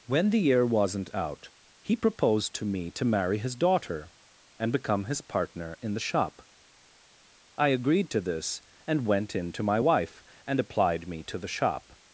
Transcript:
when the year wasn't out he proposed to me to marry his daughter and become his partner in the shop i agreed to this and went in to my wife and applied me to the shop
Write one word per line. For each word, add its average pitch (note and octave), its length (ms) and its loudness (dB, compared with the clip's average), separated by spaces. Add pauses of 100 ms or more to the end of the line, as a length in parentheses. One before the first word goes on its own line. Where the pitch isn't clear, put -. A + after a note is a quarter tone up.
when D#3+ 240 2
the A3 100 4
year C3 260 6
wasn't G2+ 480 0
out E2 360 -6 (320)
he G#3+ 140 0
proposed B2 600 0
to - 100 -6
me F#2 260 -2
to - 140 -4
marry G2+ 320 2
his B2 180 -4
daughter B2+ 560 0 (480)
and A2+ 120 0
become G#2+ 340 0
his C#3 160 -4
partner E2+ 600 -4
in G#2+ 120 -4
the G2+ 60 -2
shop - 420 -2 (1160)
i D3 120 4
agreed C#3 420 2
to A2 100 0
this E2+ 400 -6 (260)
and D#3 180 0
went G#2 300 0
in F2 180 -2
to A2 100 -4
my G#2 160 2
wife B2+ 460 0 (240)
and C3+ 120 -2
applied F2 480 0
me D#2+ 160 -10
to - 140 -8
the F#2 100 -8
shop - 460 -4 (200)